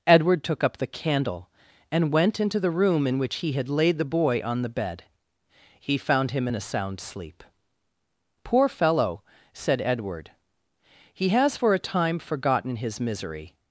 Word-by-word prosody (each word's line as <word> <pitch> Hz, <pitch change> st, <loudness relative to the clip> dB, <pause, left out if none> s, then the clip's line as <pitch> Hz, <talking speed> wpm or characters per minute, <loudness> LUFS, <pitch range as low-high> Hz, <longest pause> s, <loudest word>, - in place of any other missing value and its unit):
Edward 170 Hz, -1 st, +7 dB
took 160 Hz, -3 st, -3 dB
up -, -, +1 dB
the 130 Hz, -, -3 dB
candle 135 Hz, -, -3 dB, 0.4 s
and 165 Hz, -1 st, +2 dB
went 170 Hz, +8 st, +3 dB
into 210 Hz, 0 st, +1 dB
the 185 Hz, -3 st, +1 dB
room 170 Hz, -4 st, +3 dB
in 130 Hz, +1 st, 0 dB
which 130 Hz, -5 st, -2 dB
he 160 Hz, -4 st, -3 dB
had 135 Hz, -1 st, -3 dB
laid 155 Hz, +3 st, +3 dB
the 160 Hz, -, -1 dB
boy 150 Hz, -4 st, +1 dB
on 120 Hz, +1 st, -2 dB
the 120 Hz, -, -3 dB
bed. 90 Hz, -6 st, -6 dB, 0.8 s
He 140 Hz, 0 st, -1 dB
found 130 Hz, -1 st, +1 dB
him 130 Hz, -2 st, -2 dB
in 120 Hz, -1 st, -2 dB
a -, -, -4 dB
sound 95 Hz, -1 st, -5 dB
sleep. 85 Hz, -6 st, -12 dB, 1.0 s
"Poor 260 Hz, +3 st, +4 dB
fellow," 160 Hz, -, +1 dB, 0.3 s
said -, -, 0 dB
Edward, 100 Hz, -11 st, -4 dB, 0.8 s
"he 190 Hz, -, 0 dB
has 265 Hz, +7 st, +3 dB
for 225 Hz, -5 st, +3 dB
a 190 Hz, -, +2 dB
time 170 Hz, -3 st, -1 dB
forgotten 130 Hz, -5 st, -1 dB
his 115 Hz, -2 st, -6 dB
misery. 90 Hz, -10 st, -6 dB
140 Hz, 170 wpm, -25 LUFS, 120-170 Hz, 1.0 s, Edward